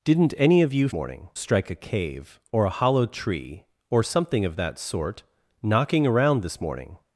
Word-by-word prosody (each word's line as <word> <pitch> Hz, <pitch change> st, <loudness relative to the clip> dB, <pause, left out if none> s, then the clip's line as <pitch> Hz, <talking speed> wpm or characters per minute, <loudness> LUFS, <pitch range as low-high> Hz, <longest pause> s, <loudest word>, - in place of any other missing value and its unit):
"Didn't 160 Hz, 0 st, +4 dB
any 170 Hz, +5 st, +6 dB
of 145 Hz, -4 st, 0 dB
you 140 Hz, 0 st, +2 dB
morning 65 Hz, 0 st, -8 dB
strike -, -, 0 dB
a -, -, -7 dB
cave, 70 Hz, -6 st, -7 dB
or 110 Hz, -2 st, +3 dB
a 95 Hz, -, -1 dB
hollow 125 Hz, +4 st, +3 dB
tree, 90 Hz, -, -7 dB, 0.3 s
or 120 Hz, -1 st, +4 dB
something 115 Hz, 0 st, 0 dB
of 90 Hz, -4 st, -3 dB
that -, -, -5 dB
sort, -, -, -6 dB, 0.4 s
knocking 140 Hz, +8 st, +2 dB
around 130 Hz, +2 st, +4 dB
this 85 Hz, -4 st, -8 dB
morning?" 65 Hz, 0 st, -8 dB
120 Hz, 175 wpm, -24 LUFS, 95-145 Hz, 0.4 s, any